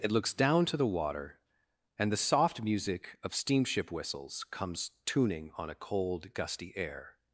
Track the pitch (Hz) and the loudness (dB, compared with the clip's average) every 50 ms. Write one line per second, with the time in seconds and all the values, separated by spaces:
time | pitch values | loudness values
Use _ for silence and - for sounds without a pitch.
0 | - 104 107 113 104 - - - 135 139 156 175 170 165 - 147 139 113 92 85 | 0 2 2 2 2 0 2 2 4 6 6 4 4 2 2 2 2 2 2 2
1 | 78 73 73 73 71 73 - _ _ _ _ _ _ _ _ _ _ _ _ - | 0 0 -2 -4 -6 -8 -12 _ _ _ _ _ _ _ _ _ _ _ _ 0
2 | 104 104 104 - - - 151 143 160 170 - - 110 110 107 101 - 101 90 85 | 0 2 2 0 2 4 6 6 6 4 2 -2 -2 0 0 0 0 -2 -4 -4
3 | - - - _ - 95 - - - - 139 135 127 - - 104 87 - 85 80 | -6 -14 -16 _ -10 -6 -6 -4 0 4 4 4 4 4 0 -2 -2 -2 -6 -6
4 | 73 - - 71 69 - - - - _ - - 95 92 85 - - - _ _ | -6 -6 -8 -8 -10 -10 -12 -12 -12 _ -6 -6 -4 -4 -4 -6 -8 -10 _ _
5 | _ - - 147 127 107 87 78 80 78 - - 82 78 78 _ - - 104 98 | _ -2 2 2 2 2 0 -2 -6 -10 -8 -8 -8 -8 -8 _ -6 -2 0 0
6 | 92 92 90 85 - - _ - 85 - - - 87 92 - 98 90 76 71 67 | 0 0 -2 -4 -6 -8 _ -6 -4 -4 -6 -8 -10 -10 -6 -6 -6 -6 -6 -10
7 | 65 - _ _ _ _ | -14 -16 _ _ _ _